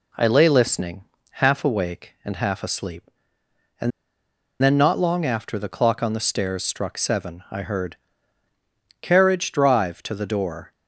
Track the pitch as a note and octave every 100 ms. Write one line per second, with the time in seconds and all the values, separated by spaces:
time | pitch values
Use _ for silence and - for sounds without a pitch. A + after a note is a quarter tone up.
0 | _ - A#2 B2+ E3 C#3 A#2 - F2+ F#2
1 | - _ _ - C3+ C#3 C#3+ G#2+ F2 F2
2 | - _ - F#2 G#2+ F#2+ G#2 - F#2 E2+
3 | _ _ _ _ _ _ _ _ - -
4 | _ _ _ _ _ _ C3+ C#3+ D3 F3+
5 | F3 F3 D3+ A2+ - G#2+ G2+ - A#2 A2
6 | A2+ A2 - - F#2+ F#2 - - F#2+ -
7 | - G#2+ F#2 E2+ - G2+ F#2 G2+ F2+ -
8 | _ _ _ _ _ _ _ _ _ _
9 | - F3+ F#3+ F#3 - - C#3 A#2+ F2+ F2
10 | - G2+ G2+ G#2 F#2 E2 E2+ _